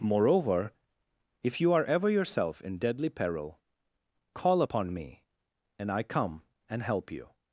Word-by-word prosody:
Moreover, 105 - +3 0.7
if 125 +4 -2
you 175 +1 +6
are 160 -2 +4
ever 210 +4 +3
yourself 190 - +1
in 95 -1 -9
deadly 120 - 0
peril, 80 - -5 0.7
call 180 -1 +4
upon 100 - 0
me, 80 -8 -11 0.5
and 100 0 -5
I 105 +3 0
come 80 -8 -3 0.3
and - - -5
help - - -3
you." - - -11
105 Hz, 145 wpm, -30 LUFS, -, 0.7 s, you